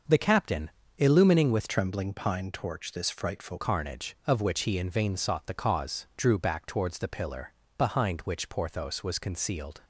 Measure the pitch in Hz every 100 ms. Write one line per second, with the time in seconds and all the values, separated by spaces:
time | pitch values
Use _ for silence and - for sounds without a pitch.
0 | - 151 - 214 - 82 78 _ _ -
1 | 143 151 190 170 147 110 - - 95 98
2 | 98 - 107 92 95 - 92 82 - 90
3 | - - 90 90 - 90 - 90 73 65
4 | - - - 123 101 80 - 92 90 110
5 | 107 92 - 82 - - 120 85 67 -
6 | - - 127 101 - 78 - 107 90 -
7 | 95 - 82 65 - _ _ - 123 139
8 | 107 85 - 85 - - 82 - 82 -
9 | 95 - 104 87 - 87 71 -